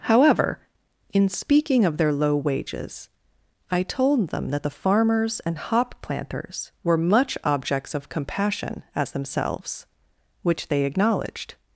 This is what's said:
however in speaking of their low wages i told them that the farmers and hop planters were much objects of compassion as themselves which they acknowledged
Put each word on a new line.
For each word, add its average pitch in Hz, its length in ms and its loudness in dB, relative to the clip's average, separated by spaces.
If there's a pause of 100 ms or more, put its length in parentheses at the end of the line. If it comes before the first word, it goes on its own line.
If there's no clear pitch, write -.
however 247 580 4 (540)
in 196 160 4
speaking 277 560 2
of 151 120 0
their 156 140 4
low 147 240 2
wages - 720 -4 (640)
i 180 140 0
told 262 460 2
them 131 200 -4
that 143 160 -4
the 143 80 -2
farmers 226 680 0
and 165 180 -4
hop - 420 -2
planters - 720 -8 (120)
were 170 140 2
much 196 480 2
objects 139 480 -2
of 139 160 -6
compassion - 760 -4 (120)
as 143 180 -4
themselves - 760 -6 (560)
which 170 260 -2
they 143 160 0
acknowledged 190 680 -2 (220)